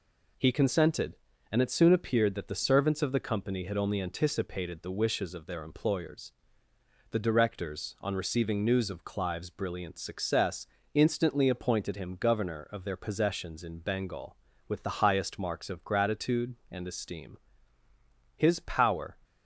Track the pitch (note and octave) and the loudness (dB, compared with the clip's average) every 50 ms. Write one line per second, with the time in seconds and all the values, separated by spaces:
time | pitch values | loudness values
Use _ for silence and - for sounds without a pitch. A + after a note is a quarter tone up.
0 | _ _ _ _ _ _ _ _ - C3 - - C#3 B2+ - E3 D#3 E3 - - | _ _ _ _ _ _ _ _ 2 2 4 4 2 4 6 4 4 4 4 0
1 | G2 - - _ _ _ _ _ _ _ - A#2 B2+ - - - E3+ E3+ F3+ F3 | -2 -4 -4 _ _ _ _ _ _ _ 0 0 0 0 4 6 8 8 8 6
2 | - - - A#2 A2 G#2 F#2+ G2+ - - G2 - - - C3+ C#3 C#3 D3+ D3+ - | 4 0 2 4 4 4 2 -2 -6 -6 -6 -4 2 4 4 4 4 2 0 0
3 | D3+ C3 C3 C3 - - A#2 G2+ - - F#2+ F#2 F2+ F#2 G2+ G2+ G2+ G2+ G#2 G2 | 0 0 0 -2 0 0 -2 -2 -2 -2 -4 -4 -4 -2 0 0 2 2 0 0
4 | F#2+ F2+ - - D3+ D3 - - - - - G2 F2+ E2+ F2 E2+ - F2+ F#2 G2+ | -2 -4 -2 0 0 0 0 -2 -4 -4 -4 -6 -4 -4 -6 -8 -6 -6 0 0
5 | A2 A2 - - G2+ E2+ F2 E2+ D2+ - F2 E2 D2+ E2 - - - A2 G2+ F#2 | 0 0 2 -2 -4 -6 -6 -10 -10 -8 -8 -8 -8 -10 -14 -4 -2 0 0 0
6 | E2 - - - - - _ _ _ _ _ _ _ _ _ _ _ _ _ _ | -4 -10 -12 -16 -18 -20 _ _ _ _ _ _ _ _ _ _ _ _ _ _
7 | _ _ - A#2 G2+ A2+ A2 A2+ A#2 A2+ - - F2+ D2+ D2+ D2+ - - - _ | _ _ -4 0 0 4 4 4 4 4 2 -6 -6 -6 -6 -8 -10 -12 -12 _
8 | - G2 G2 F#2+ F#2 - - A#2 A2+ G2 G#2 G2+ G#2 A#2 B2 B2+ A2+ F#2+ F#2+ E2+ | -6 -4 -2 -2 -4 0 0 0 0 2 0 0 2 2 2 2 2 -2 -6 -10
9 | _ - - G#2 F#2 F2 E2+ F2 F2 F2+ _ - G2 F2+ F2 F2+ F2+ E2 - - | _ -10 -6 -4 -2 -2 -2 -6 -8 -12 _ -6 -6 -6 -4 -6 -8 -10 -10 -12
10 | - - - - - - - B2+ G2+ F2+ - - - _ _ _ _ _ _ D3 | -12 -12 -8 -8 -4 0 2 2 2 0 -2 -8 -16 _ _ _ _ _ _ 4
11 | D3+ D3+ - - E3+ D3+ - C#3+ C3+ C3 B2 - - - A2+ G#2+ G2 G#2 F#2 G2 | 4 4 4 2 0 0 2 2 2 2 2 0 0 0 0 2 0 -2 -6 -4
12 | F#2 F2+ F#2 F2+ - A#2 A#2 G#2+ G2+ F2+ D#2+ D2+ - - - G2 F2+ G2+ F#2 - | -6 -8 -6 0 2 2 2 2 0 -4 -4 -8 -10 -10 -12 -8 -6 -6 -8 -6
13 | - - G2+ G2+ G#2+ G2+ - - - E2+ D#2+ D#2 F2 E2 E2+ E2 E2 G2+ F#2+ F#2+ | -6 -6 -2 0 0 0 0 -4 -10 -10 -10 -10 -10 -10 -10 -8 -6 -4 -4 -4
14 | F#2+ F2+ E2 C#2 B1+ - - _ _ _ _ _ _ _ G#2+ - - G#2+ - - | -4 -6 -6 -10 -10 -14 -16 _ _ _ _ _ _ _ -6 -4 -4 -8 0 4
15 | A2 G2+ G2 G2 F2+ - - - F#2+ F2 E2+ - - - F#2 E2+ _ - G#2 G2+ | 4 4 6 4 0 -2 -6 -4 -4 -4 -4 -6 -6 -10 -10 -10 _ 0 2 2
16 | G2+ G2+ G#2+ - - - B2 A#2+ A#2+ B2+ A#2+ _ _ - - F#2 F2+ F2+ - - | 2 2 0 -4 -2 -2 -2 -2 -2 -4 -8 _ _ -14 -10 -8 -8 -8 -8 -10
17 | - - F2 E2 C#2 A#1 - - _ _ _ _ _ _ _ _ _ _ _ _ | -10 -10 -10 -12 -12 -14 -20 -20 _ _ _ _ _ _ _ _ _ _ _ _
18 | _ _ _ _ _ _ _ _ - E3 F3 - _ - - - B2 A2+ F#2+ D#2+ | _ _ _ _ _ _ _ _ 4 4 4 2 _ -4 2 2 4 4 2 0
19 | C#2+ - - _ _ _ _ _ _ | -4 -8 -12 _ _ _ _ _ _